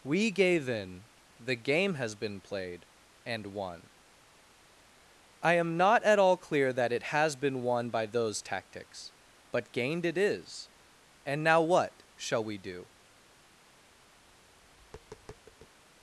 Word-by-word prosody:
We 190 +12 +1
gave 180 -6 +3
in; 100 -4 -7 0.3
the 130 +2 -2
game 150 - +1
has 115 -8 -5
been 100 -2 -8
played, 90 -2 -10 0.4
and 115 -4 -6
won. 95 -4 -10 1.5
I 165 +2 +6
am 170 -1 +1
not 200 +7 +6
at 210 0 +6
all 185 -2 +6
clear 140 -7 0
that 120 -2 0
it 120 - -3
has 150 0 +3
been 135 -1 -2
won 120 -1 -1
by 110 -1 -2
those 110 -2 -2
tactics, - - -11 0.4
but - - -4
gained 150 +8 -2
it 170 0 -1
is; 205 +2 -2 0.5
and 145 +2 -3
now 160 0 +7
what 175 +3 +1
shall 115 - -2
we 110 -1 -8
do? 95 -2 -13
130 Hz, 125 wpm, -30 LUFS, 110-170 Hz, 1.5 s, now